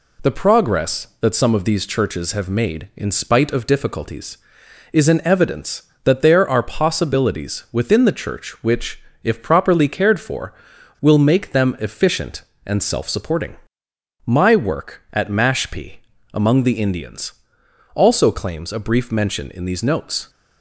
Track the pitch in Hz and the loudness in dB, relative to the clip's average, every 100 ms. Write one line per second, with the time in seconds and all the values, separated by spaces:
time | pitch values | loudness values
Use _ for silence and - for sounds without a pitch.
0 | _ - 143 117 190 233 151 87 78 - | _ -4 -4 0 2 2 2 -2 -2 -8
1 | - _ 113 - 123 110 95 101 - - | -12 _ -2 2 2 2 0 -2 -2 -4
2 | 101 90 85 104 92 101 110 80 95 - | -2 -4 -6 -6 -4 -2 -4 -6 -14 -8
3 | 101 - - 120 147 135 110 139 110 - | -6 -6 0 2 2 -2 0 -2 -2 -6
4 | - 73 - - _ _ _ - _ 160 | -10 -12 -14 -18 _ _ _ -20 _ 2
5 | 147 165 165 185 - 76 - - _ _ | 4 2 2 2 0 -2 -10 -14 _ _
6 | - 131 156 170 196 127 - - 156 - | 0 4 4 4 4 0 -2 -2 -2 0
7 | 160 131 127 80 71 - _ 113 120 220 | -2 0 0 -2 -10 -12 _ -4 2 4
8 | 247 - - 62 - - 110 120 - - | 4 0 -10 -10 -14 -6 -2 0 -2 -12
9 | - _ 113 113 - 170 185 170 147 - | -20 _ -4 -4 2 2 4 2 2 2
10 | 202 190 - - 95 _ _ - - _ | 0 0 -4 -10 -10 _ _ -20 -20 _
11 | 143 151 147 185 - 135 131 - 107 - | 4 6 6 2 0 0 0 -2 -8 0
12 | 185 - 65 - _ _ - 104 - 64 | 0 0 -8 -12 _ _ -4 -4 -2 -6
13 | - 104 - 165 69 - _ _ _ _ | -6 -8 -4 -4 -4 -12 _ _ _ _
14 | _ _ - 123 196 208 104 71 - - | _ _ 0 4 4 4 2 -6 -8 -20
15 | _ - 101 101 123 127 - - - - | _ -4 -2 0 0 0 -6 -8 -12 -18
16 | _ _ _ - 107 131 123 110 104 87 | _ _ _ 0 2 4 2 0 -2 -2
17 | 64 - - _ _ _ _ _ _ - | -8 -14 -14 _ _ _ _ _ _ 2
18 | 196 - 120 - 95 80 87 110 104 117 | 4 6 2 2 -6 -8 -8 -8 0 0
19 | - 110 104 - 73 - 92 90 120 156 | 0 -2 -2 -4 -10 -8 -6 -2 -2 -2
20 | - - - _ _ _ | -4 -10 -10 _ _ _